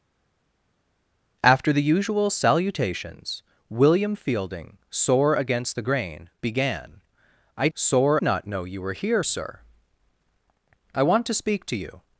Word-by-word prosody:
After 130 +4 +6
the 145 0 +2
usual 200 +7 +1
salutations 165 - -1 0.3
William 165 - +3
Fielding, 95 - -6
sore 140 +4 +3
against 125 -2 -2
the 120 - -4
grain, 90 - -4
began: 120 - -3 0.6
"I 145 - +2
sore 140 +3 +3
not - - -1
know 95 -3 -6
you 95 +1 -10
were 95 +1 -5
here, 210 - -1
sir! - - -4 1.3
I 135 - 0
want 230 +10 +3
to 230 - -2
speak 210 -2 -2
to 120 - -3
you." 95 - -10
135 Hz, 125 wpm, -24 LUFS, 110-175 Hz, 1.3 s, After